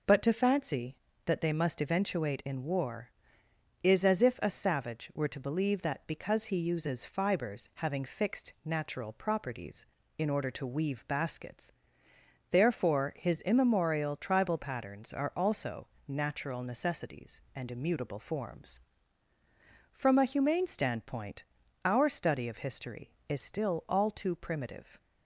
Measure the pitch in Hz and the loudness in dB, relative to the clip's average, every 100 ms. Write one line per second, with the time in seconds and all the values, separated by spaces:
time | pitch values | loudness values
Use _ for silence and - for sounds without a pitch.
0 | - 202 226 220 247 277 - 131 123 - | 6 6 6 4 4 2 0 -4 -4 -12
1 | _ _ - 160 160 156 165 - 143 170 | _ _ -2 0 2 2 0 0 0 2
2 | 196 175 151 139 143 131 135 185 131 113 | 2 0 -2 -2 -4 -6 -2 0 -2 -6
3 | 120 _ _ _ _ _ _ _ 185 190 | -14 _ _ _ _ _ _ _ 4 6
4 | 190 180 247 - - - 196 151 123 113 | 6 6 6 4 0 2 2 0 -2 -8
5 | - - 151 143 131 170 202 202 170 139 | -10 -4 -2 -2 -4 0 0 0 -2 -4
6 | - 156 - 214 - 185 170 170 160 123 | -6 -8 0 0 0 -2 0 -2 -2 -2
7 | - - 196 185 113 104 - - 160 139 | -4 -2 0 0 -2 -6 -8 -4 -4 -2
8 | 131 - 208 - - _ 156 160 151 - | -6 -4 -2 -2 -8 _ -4 -4 -4 -6
9 | 110 - - 214 - 107 85 - - _ | -8 -6 -2 -2 -4 -8 -6 -6 -8 _
10 | _ - 151 143 131 - 131 135 156 123 | _ -4 0 0 -2 -4 -4 0 -2 -2
11 | - 143 165 - - - - _ _ _ | -4 -2 0 -2 -6 -10 -12 _ _ _
12 | _ _ _ _ _ 175 226 - 175 143 | _ _ _ _ _ 6 6 4 2 2
13 | 139 - 180 160 - 240 254 214 165 151 | 0 -2 -2 0 2 4 4 4 2 0
14 | 147 147 - 190 180 165 147 123 101 101 | -2 -4 0 2 2 -2 -4 -6 -8 -10
15 | 113 - 143 - 190 214 - 82 - _ | -8 -4 -4 0 0 0 -2 -6 -12 _
16 | - 139 147 - 147 127 123 120 175 165 | -6 -4 -2 -4 -6 -6 -4 -2 0 -2
17 | - - - - - 135 123 120 156 156 | -6 -12 -14 -14 -12 -10 -8 -4 -2 -2
18 | 117 104 - 151 113 - - - - _ | -4 -8 -4 -4 -4 -10 -10 -10 -12 _
19 | _ _ _ _ _ _ - - _ - | _ _ _ _ _ _ -20 -20 _ 0
20 | 269 262 262 285 277 339 381 - 131 117 | 4 4 4 2 2 2 0 0 0 -2
21 | - 120 104 - - _ _ _ 185 220 | -6 -8 -8 -12 -18 _ _ _ 0 4
22 | 294 - 170 135 120 110 135 - 127 - | 4 2 2 0 -2 -4 -2 -2 -4 -10
23 | - _ - 143 - - 214 165 - 190 | -16 _ -4 0 0 0 0 -2 0 2
24 | 208 - 190 175 - 156 123 - - - | 2 0 -4 -4 -4 -6 -6 -10 -16 -20
25 | _ _ | _ _